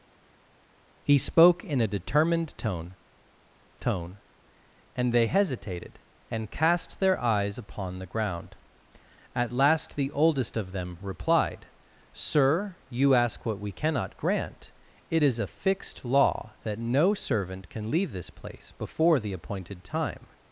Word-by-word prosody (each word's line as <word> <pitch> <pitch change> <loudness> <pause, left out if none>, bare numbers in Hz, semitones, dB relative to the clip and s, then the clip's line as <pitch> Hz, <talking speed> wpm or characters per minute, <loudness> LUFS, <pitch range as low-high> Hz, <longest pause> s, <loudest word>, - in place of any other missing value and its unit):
He 145 0 +6
spoke 170 +5 +7
in 140 -6 -1
a 115 - +3
determined 155 - +1
tone 90 -4 -4 0.8
tone, 90 +3 -3 0.8
and 125 -1 +1
they 120 -1 +5
hesitated 130 - -1 0.3
and 110 -2 -4
cast 165 +2 +1
their 190 -1 +3
eyes 100 -4 0
upon 95 -5 -7
the 95 - -7
ground. 95 -3 -4 0.8
At 120 -2 -1
last 140 +6 +3
the 140 -1 -1
oldest 145 -4 +2
of 100 -5 -3
them 90 -2 -6
replied 95 -2 0 0.5
"Sir, 165 +7 +2
you 130 +2 +3
ask 120 -1 +1
what 110 -3 -2
we 105 0 -5
cannot 130 - -2
grant. - - -3 0.4
It 165 -1 +3
is 135 -5 +4
a - - -1
fixed 195 -6 -3
law 125 -4 +2
that 110 0 -4
no 140 - +3
servant 95 - -2
can 110 +1 -6
leave 170 -2 +1
this 90 -3 -7
place - - -12
before 160 -3 +2
the 105 -3 -5
appointed 95 0 -8
time. - - -4
120 Hz, 135 wpm, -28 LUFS, 100-150 Hz, 0.8 s, spoke